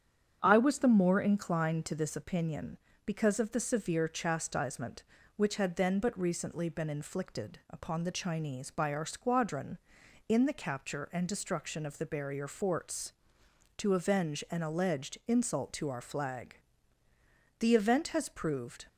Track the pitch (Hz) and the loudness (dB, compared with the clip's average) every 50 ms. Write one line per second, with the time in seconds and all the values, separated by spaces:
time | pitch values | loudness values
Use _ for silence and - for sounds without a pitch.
0 | _ _ _ _ _ _ _ _ - 185 208 226 240 294 277 - - 254 226 202 | _ _ _ _ _ _ _ _ 6 8 8 8 8 6 2 4 6 8 8 8
1 | 180 180 185 202 - 208 202 202 - - 175 165 160 160 165 160 156 - 165 147 | 8 8 6 4 4 4 2 2 2 -2 0 2 2 2 0 -2 -2 -4 -2 -2
2 | 156 147 - 147 - - - 170 165 160 151 - - - - - _ _ _ _ | -2 -4 -4 -8 -6 -4 -2 -2 0 -2 -4 -6 -8 -10 -12 -16 _ _ _ _
3 | _ - 202 - 220 214 196 - 226 214 - 240 - - 254 214 - - 165 160 | _ -8 -2 4 4 4 4 4 -2 -2 -2 -4 -2 0 -2 -2 0 0 0 0
4 | 160 160 - - - 170 160 160 - - - 160 143 127 - - 151 - - - | 0 0 -2 -4 -2 -2 -2 -2 -4 -4 -4 -4 -4 -4 -6 -8 -8 -10 -10 -14
5 | - _ - - - - _ - 208 208 - - 202 185 170 - 185 185 190 196 | -20 _ -20 -20 -20 -18 _ 0 0 0 2 0 0 0 2 0 2 2 2 2
6 | 220 240 - 185 180 175 170 - - - - 156 170 170 160 - 156 156 147 147 | 0 0 -2 0 -2 -2 -2 -2 -6 -8 -6 -4 -4 -4 -4 -4 -4 -4 -4 -6
7 | 147 - - 185 185 - - 131 107 107 - - _ - - - - - 160 165 | -8 -6 -6 -6 -6 -6 -8 -8 -8 -8 -12 -18 _ -20 -18 -14 -8 -6 -4 -4
8 | 170 180 170 - - 185 160 160 156 147 131 127 139 - _ - 156 147 147 147 | -4 -4 -4 -4 -4 -4 -4 -4 -4 -6 -6 -8 -10 -8 _ -2 -2 0 0 -4
9 | 156 - - - - 247 247 - 240 185 151 139 127 - - - _ _ - - | -6 -6 -10 -4 -2 2 2 2 2 0 -2 -6 -6 -8 -12 -14 _ _ -20 -20
10 | - - - - _ - 220 233 254 302 285 - - 180 139 139 _ - - 143 | -20 -20 -20 -20 _ 2 4 4 4 4 0 -4 -6 -6 -6 -6 _ -8 -8 -8
11 | 147 - - 175 180 170 202 - - - 190 156 - - - 160 156 143 - - | -8 -4 -4 -2 -2 -2 -4 -6 -4 -4 -4 -4 -4 -6 -8 -6 -6 -6 -6 -6
12 | 160 147 160 147 143 139 139 139 143 139 - - 208 190 170 143 - - - - | -6 -4 -4 -6 -4 -6 -6 -6 -8 -8 -6 -2 0 0 0 0 -2 -6 -10 -10
13 | - - _ _ _ _ _ _ _ _ _ _ _ _ _ - - 208 190 180 | -10 -10 _ _ _ _ _ _ _ _ _ _ _ _ _ -2 0 2 2 2
14 | 170 202 202 196 175 156 147 - - _ 170 170 165 156 156 170 185 190 160 131 | 2 2 2 2 2 -2 -4 -6 -6 _ -4 -4 -4 -2 -2 0 0 0 0 -2
15 | 131 - - - _ - 233 247 233 - - 143 120 - - - 156 143 127 120 | -4 -10 -14 -10 _ 2 2 2 2 2 -2 -4 -4 -6 -6 -6 -4 -4 -4 -6
16 | - - - 143 143 135 127 120 107 - - - _ _ _ _ _ _ _ _ | -10 -8 -6 -4 -4 -4 -6 -8 -12 -14 -20 -20 _ _ _ _ _ _ _ _
17 | _ _ _ _ _ _ _ _ _ _ _ _ - 226 233 226 202 220 240 285 | _ _ _ _ _ _ _ _ _ _ _ _ 4 6 6 6 6 6 4 4
18 | 339 - - 320 - - _ - - 165 147 131 120 127 - - - - _ | 2 0 -2 -2 -4 -4 _ -6 -4 -2 -2 -2 -6 -8 -12 -16 -20 -20 _